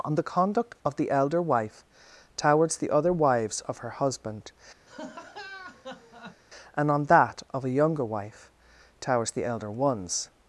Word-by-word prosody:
ON 150 - -2
THE 170 - +1
CONDUCT 205 +8 0
OF 145 -2 -2
THE - - -2
ELDER 140 +5 +2
WIFE 115 -9 -2 0.5
TOWARDS 155 +2 +3
THE - - -5
OTHER 165 +5 +3
WIVES 125 - +1
OF - - -9
HER - - -11
HUSBAND, 110 -6 -5 2.2
AND 145 0 +1
ON 145 0 +1
THAT 165 +2 +6
OF 135 0 -5
A 130 - -3
YOUNGER 150 0 +2
WIFE 105 -1 -9 0.5
TOWARDS 120 -3 0
THE - - -5
ELDER 110 -3 -6
ONES. 110 -8 -2
140 Hz, 145 wpm, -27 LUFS, 115-155 Hz, 2.2 s, THAT